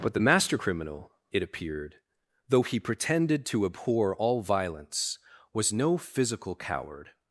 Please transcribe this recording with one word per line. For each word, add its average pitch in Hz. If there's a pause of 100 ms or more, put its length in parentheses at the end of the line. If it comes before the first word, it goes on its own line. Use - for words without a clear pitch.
But 113
the -
master 151
criminal, 78 (220)
it 95
appeared, 76 (500)
though 127
he 120
pretended 156
to 107
abhor 98
all 117
violence, 92 (360)
was 107
no 151
physical 113
coward. 71 (180)